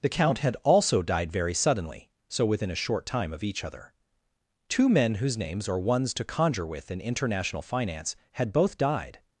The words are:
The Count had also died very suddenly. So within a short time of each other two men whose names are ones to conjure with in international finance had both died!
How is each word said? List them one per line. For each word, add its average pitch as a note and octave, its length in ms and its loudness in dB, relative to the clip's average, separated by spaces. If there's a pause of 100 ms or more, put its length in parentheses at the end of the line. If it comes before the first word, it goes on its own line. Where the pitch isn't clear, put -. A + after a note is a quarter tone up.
The C#3+ 80 0
Count D3+ 300 2
had C3 240 0
also D#3 380 4
died E2+ 300 -2
very F2 220 0
suddenly. E2+ 560 -2 (180)
So - 180 0
within G#2+ 260 0
a E2 40 -4
short - 300 -2
time F#2+ 280 -2
of D#2 100 -6
each G#2 200 -4
other - 300 -12 (760)
two C4 160 4
men C3 280 4
whose A#2+ 220 -2
names G2 300 -4
are F#2 100 0
ones B2 360 0
to - 100 -6
conjure C#3 420 0
with D#2+ 260 -8
in F#2 100 -4
international G#2+ 600 -4
finance F#2 540 -6 (180)
had A2+ 200 -2
both F3 240 2
died! B2 420 -2 (220)